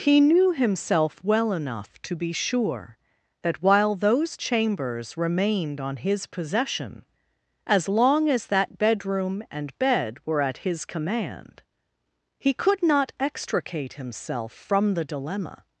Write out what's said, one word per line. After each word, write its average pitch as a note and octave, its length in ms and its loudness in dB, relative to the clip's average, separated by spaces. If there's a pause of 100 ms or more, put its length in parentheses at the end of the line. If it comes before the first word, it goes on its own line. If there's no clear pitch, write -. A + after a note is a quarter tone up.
He C#4+ 180 6
knew F4 320 6
himself G3 720 0
well G#3+ 300 2
enough C3 480 -6
to - 140 -6
be E3 160 -4
sure E3 680 -4 (460)
that E3+ 180 -2
while G3+ 320 4
those A3 420 0
chambers D#3 800 -2
remained E3+ 640 -2
on C3+ 180 -4
his F#3+ 280 -2
possession, D#3+ 800 -6 (640)
as G3+ 200 4
long C4 400 2
as C4 200 0
that - 320 -2
bedroom G3 720 -2
and D3 260 -8
bed D#3+ 480 0
were D#3 160 0
at C3+ 240 -2
his F3 200 -4
command, D#3 760 -6 (800)
he C#4 120 0
could F#4+ 300 2
not C#4+ 380 2
extricate E3+ 760 -4
himself B2 580 -6
from G3+ 440 0
the E3 100 -2
dilemma. D3+ 600 -6 (160)